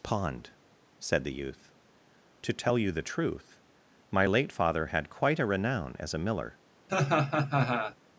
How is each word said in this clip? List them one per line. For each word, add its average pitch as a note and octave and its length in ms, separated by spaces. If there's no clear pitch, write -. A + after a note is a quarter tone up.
Pond," E2 460
said - 260
the C#2 100
youth," C2+ 360
To - 120
tell B2 260
you G2+ 120
the D#2+ 120
truth, - 560
My G2 160
late G#2+ 300
father D#2+ 360
had D#2 220
quite D3 300
a C3 80
renown G2 520
as D#2 140
a D#2+ 60
miller." E2 400